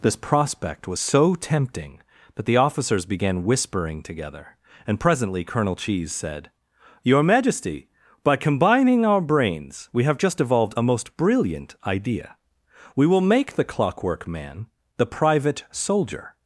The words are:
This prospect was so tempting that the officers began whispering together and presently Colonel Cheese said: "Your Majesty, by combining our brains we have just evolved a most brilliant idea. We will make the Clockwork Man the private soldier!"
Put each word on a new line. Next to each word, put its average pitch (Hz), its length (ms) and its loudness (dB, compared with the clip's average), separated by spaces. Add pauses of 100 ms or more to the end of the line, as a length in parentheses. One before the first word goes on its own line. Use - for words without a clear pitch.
This 110 140 2
prospect - 720 -2
was 92 120 -6
so 165 380 2
tempting 123 640 -4 (360)
that 107 80 -8
the 117 120 4
officers 123 480 2
began 92 380 -2
whispering 87 600 -2
together 76 540 -12 (300)
and 107 140 -2
presently 107 440 0
Colonel 101 300 -2
Cheese 87 380 -4
said: 76 380 -10 (520)
"Your 135 200 4
Majesty, 185 680 0 (340)
by 143 140 2
combining 226 680 4
our 208 160 4
brains 107 680 -2
we 123 140 0
have 147 120 2
just 185 220 0
evolved 120 360 2
a 117 80 0
most 120 340 -2
brilliant 143 580 0 (120)
idea. 101 500 -4 (580)
We 139 120 4
will 185 180 4
make 240 300 2
the 131 100 0
Clockwork 92 600 -4
Man 80 400 -10 (320)
the 117 80 2
private 151 640 0
soldier!" - 640 -4 (100)